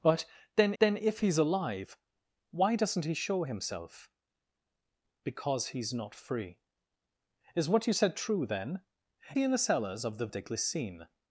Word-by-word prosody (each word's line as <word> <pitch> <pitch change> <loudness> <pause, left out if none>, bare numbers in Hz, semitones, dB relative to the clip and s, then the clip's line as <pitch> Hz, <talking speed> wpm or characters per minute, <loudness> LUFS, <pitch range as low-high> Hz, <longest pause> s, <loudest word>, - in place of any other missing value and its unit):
"But, 160 -1 +5 0.3
then 210 -1 +6
then, 210 -1 +6
if 215 0 0
he's 190 -7 +3
alive, 155 - 0 0.5
why 190 +6 +3
doesn't 210 -7 +1
he 165 - 0
show 185 +3 0
himself?" 100 - -7 1.1
"Because 135 -5 -2
he's 120 -3 -4
not 110 -3 -6
free." 105 -9 -7 1.0
"Is 165 -2 +1
what 225 +3 +4
you 225 - +5
said 200 -4 +3
true, 210 -5 0
then? 110 - -4 0.5
He 275 - +2
in 265 - +2
the 255 - +4
cellars 115 - +1
of 110 -2 -4
the 120 -1 -3
Des 100 -2 -7
Glycines?" 95 -6 -3
160 Hz, 155 wpm, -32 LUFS, -, 1.1 s, then